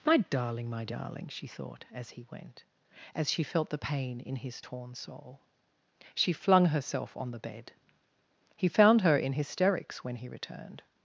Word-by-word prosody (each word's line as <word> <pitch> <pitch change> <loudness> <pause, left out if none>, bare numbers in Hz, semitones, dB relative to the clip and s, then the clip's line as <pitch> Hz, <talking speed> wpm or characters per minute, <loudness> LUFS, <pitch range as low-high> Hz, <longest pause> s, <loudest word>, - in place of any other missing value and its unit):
"My 320 +1 +7
darling, 120 - -2
my 115 -1 -6
darling!" - - -8
she - - -9
thought, - - -12
as 125 -2 -10
he 120 - -15
went, - - -16 0.5
as 155 -3 -2
she 160 - +1
felt 160 0 -1
the 150 - -3
pain 135 -4 -4
in 135 +1 -7
his 125 -1 -9
torn 125 0 -12
soul. 130 +2 -13 0.7
She 175 - +3
flung 185 +2 +6
herself 145 -4 -3
on 125 -2 -6
the 120 - -9
bed. 115 +1 -12 0.8
He 180 - +1
found 215 +4 +8
her 155 -5 +6
in 135 - -1
hysterics 175 +7 -1
when 125 -1 -6
he 125 +2 -11
returned. - - -12
135 Hz, 175 wpm, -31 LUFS, 125-165 Hz, 0.8 s, found